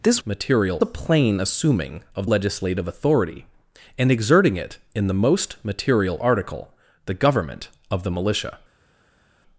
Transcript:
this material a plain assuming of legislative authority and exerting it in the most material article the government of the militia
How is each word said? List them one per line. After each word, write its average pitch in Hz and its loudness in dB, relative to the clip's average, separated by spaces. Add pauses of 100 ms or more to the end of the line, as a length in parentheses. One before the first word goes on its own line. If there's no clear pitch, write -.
this 240 2
material 101 0
a 226 4
plain 123 2
assuming 85 -2 (100)
of 98 -4
legislative 92 -2
authority 123 -2 (520)
and 127 2
exerting 123 4
it - -10 (140)
in 104 0
the 95 0
most 120 0
material 98 0
article 107 -2 (320)
the 98 -4
government 101 -2 (200)
of 92 -4
the 95 -4
militia 95 -4 (1000)